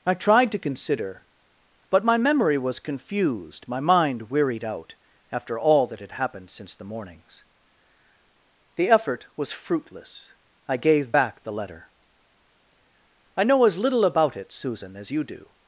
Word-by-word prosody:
I 185 +1 +1
tried 215 +6 +5
to - - 0
consider; 130 - -2 0.6
but 190 +2 +4
my 230 0 +4
memory 235 - +3
was 130 -2 -1
confused, 140 - -4
my 125 +1 -5
mind 145 - +2
wearied 135 -6 0
out, 110 -7 -8 0.4
after 115 - -5
all 155 -2 +5
that - - -12
had 100 -1 -15
happened 95 -8 -6
since 95 -1 -1
the - - -12
mornings. 100 -5 -12 1.3
The 175 - +1
effort 225 -1 +3
was - - -3
fruitless: 470 +9 -6 0.3
I - - -1
gave 150 -6 +2
back 115 -3 +1
the 110 - -9
letter. 95 -6 -10 1.5
"I 195 - +3
know 260 +2 +5
as 200 -6 +4
little 245 0 +2
about 160 - +2
it, 95 - -9
Susan, 105 -7 -4
as 100 +4 -7
you 150 +1 -2
do." - - -15
145 Hz, 155 wpm, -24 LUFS, -, 1.5 s, tried